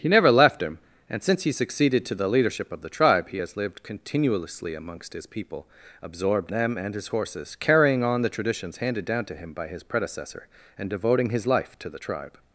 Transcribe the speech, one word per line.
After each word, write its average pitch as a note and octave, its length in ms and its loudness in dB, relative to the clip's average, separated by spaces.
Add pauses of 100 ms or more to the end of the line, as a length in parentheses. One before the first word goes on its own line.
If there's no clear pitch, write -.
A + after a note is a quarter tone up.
He D#3 80 -2
never F#3 220 8
left B2+ 320 6
him, D#2+ 160 -8 (320)
and G#2+ 100 -6
since F#3 220 0
he D#3 80 2
succeeded B2+ 560 0
to A2 80 -4
the G2 120 -2
leadership A2 440 2
of D2 100 -10
the D#2+ 80 -12
tribe G#2+ 400 4
he G#2+ 80 -6
has F2+ 220 -6
lived G2+ 240 -6
continuously G#2 920 -2
amongst D#2+ 380 -12
his E2+ 140 -12
people, D#2 420 -10 (340)
absorbed F2 500 -2
them A#2 260 0
and F#2+ 160 -6
his G2+ 160 -8
horses, G#2 460 -6
carrying D3 480 4
on A#2+ 200 2
the A2+ 80 2
traditions G#2+ 480 -4
handed A#2 260 -4
down A2+ 220 -2
to D#2 100 -10
him D#2+ 160 -12
by D#2+ 160 -8
his E2 160 -10
predecessor - 640 -6 (280)
and G2 140 -6
devoting A2+ 400 2
his A2 160 -2
life B2 320 0
to - 120 -10
the D2 100 -14
tribe. D2 360 -8 (180)